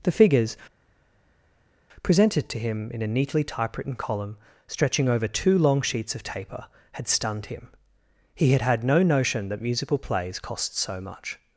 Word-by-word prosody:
The 180 -4 0
figures, 135 - +6 1.4
presented 190 -4 +4
to 115 - -5
him 110 0 -5
in 115 - -8
a 110 - -2
neatly 140 +6 0
typewritten 115 +2 -5
column 105 -2 -5 0.3
stretching 140 -2 +1
over 120 -2 +1
two 190 - +2
long 140 -5 +4
sheets 115 -4 -2
of - - -10
taper, - - -9 0.3
had - - -10
stunned 105 -1 0
him. - - -12 0.7
He 130 - +3
had 135 -1 +4
had 120 -2 +1
no 140 +8 +4
notion 130 - +2
that 105 +2 -6
musical 120 +4 -1
plays 90 -7 -4
cost - - -5
so 95 - -2
much. 95 +1 -10
120 Hz, 160 wpm, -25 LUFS, 110-145 Hz, 1.4 s, figures